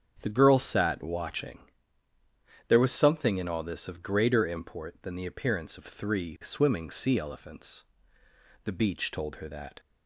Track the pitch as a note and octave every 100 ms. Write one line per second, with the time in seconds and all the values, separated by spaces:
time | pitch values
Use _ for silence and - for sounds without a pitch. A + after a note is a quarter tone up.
0 | _ - G#2+ A2 C3+ C3+ - G2+ E2+ D2
1 | D2+ E2+ E2 - - - - _ _ _
2 | _ _ _ _ _ - _ A#2 B2+ -
3 | D3 D#3+ B2 F#2 F2 E2 D#2+ E2 - E2+
4 | F#2 G2+ A#2 A#2+ F2 E2+ E2 F2 D#2+ -
5 | F#2+ F2+ F2+ - C3 G2 - - - -
6 | G#2 G#2 F2 D#2 - - C#3+ G#2 D#2+ -
7 | C3+ A#2 D2+ C#2+ - D2+ - - _ _
8 | _ _ _ _ _ _ - E2+ G#2+ E2+
9 | - - D#2 D2 E2 D2+ C#2+ - _ _